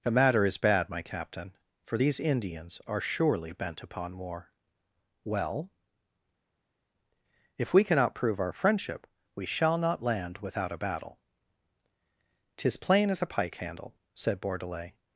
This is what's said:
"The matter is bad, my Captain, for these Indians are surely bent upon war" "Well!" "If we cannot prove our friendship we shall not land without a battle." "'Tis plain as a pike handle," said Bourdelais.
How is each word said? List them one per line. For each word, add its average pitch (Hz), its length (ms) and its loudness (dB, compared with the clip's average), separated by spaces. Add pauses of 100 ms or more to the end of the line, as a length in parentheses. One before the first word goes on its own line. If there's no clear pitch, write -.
"The 120 80 0
matter 120 340 6
is 95 120 2
bad, 95 320 4
my 85 120 -4
Captain, 90 540 -10 (280)
for - 140 -4
these 139 260 2
Indians 95 680 -2
are 104 140 -2
surely 90 520 0
bent 85 300 -8
upon 87 340 -8
war" 90 360 -10 (720)
"Well!" 104 460 -2 (1900)
"If - 160 -2
we 196 100 10
cannot 143 320 4
prove 107 240 0
our 90 140 0
friendship - 540 0 (280)
we 98 100 -6
shall 165 320 0
not 170 260 -2
land 92 360 -2
without 92 340 -4
a 82 40 -8
battle." 90 420 -6 (1400)
"'Tis - 200 0
plain 202 340 4
as - 100 -2
a - 60 0
pike - 300 -4
handle," 85 380 -10 (200)
said 101 260 0
Bourdelais. 90 540 -6 (220)